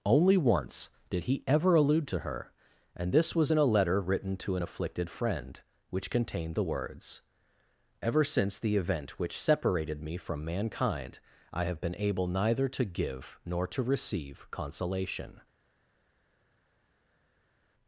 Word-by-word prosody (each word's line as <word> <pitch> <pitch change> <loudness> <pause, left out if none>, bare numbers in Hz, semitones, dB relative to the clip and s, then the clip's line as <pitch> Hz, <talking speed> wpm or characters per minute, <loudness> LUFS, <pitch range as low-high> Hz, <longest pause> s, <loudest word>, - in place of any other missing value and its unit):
Only 155 - +6
once 120 - +2 0.2
did 90 - -2
he 135 +2 0
ever 155 +6 +5
allude 150 0 +5
to - - -2
her, - - -7 0.4
and 90 +1 -3
this 165 +3 +5
was 160 -1 +4
in 155 - +5
a 150 - +6
letter 100 -5 +4
written 95 +1 -1
to 95 - -2
an 90 - -1
afflicted 85 0 -4
friend, 75 - -4 0.3
which 95 0 -4
contained 85 -9 -1
the - - +1
words: - - -4 0.8
Ever 135 +7 +3
since 100 -9 +2
the 105 -2 0
event 80 -7 -2
which - - 0
separated 80 -4 +2
me 80 +3 -5
from 80 -5 -6
mankind 95 - -3 0.3
I 90 - 0
have 85 -2 -3
been 85 0 -3
able 100 -3 0
neither 110 +9 +2
to 130 0 -1
give 65 - -5
nor 90 +1 -1
to 130 - -2
receive 100 - -1
consolation. 90 +5 -4
95 Hz, 145 wpm, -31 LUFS, 85-130 Hz, 0.8 s, Only